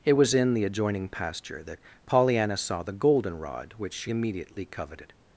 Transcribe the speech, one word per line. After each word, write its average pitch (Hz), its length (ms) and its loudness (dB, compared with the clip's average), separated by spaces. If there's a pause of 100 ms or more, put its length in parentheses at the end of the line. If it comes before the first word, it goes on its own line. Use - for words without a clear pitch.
It 147 100 4
was 135 220 6
in 127 200 4
the 110 100 2
adjoining 98 440 -2
pasture 82 560 -8
that 80 160 -12 (260)
Pollyanna 120 500 4
saw 92 260 -4
the 98 100 -8
goldenrod 87 840 0
which 101 180 -8
she - 180 -8
immediately 110 540 -6
coveted. - 500 -12 (220)